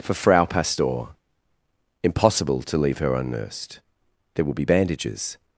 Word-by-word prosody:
For - - -3
Frau - - +5
Pastor. 65 -1 -1 0.9
Impossible 65 - +2
to 80 - -3
leave 70 -3 0
her 65 - -1
unnursed. 65 -1 -6 0.5
There 85 - 0
will 75 -2 -4
be 70 - -3
bandages. 85 0 0
70 Hz, 130 wpm, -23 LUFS, 65-80 Hz, 0.9 s, Frau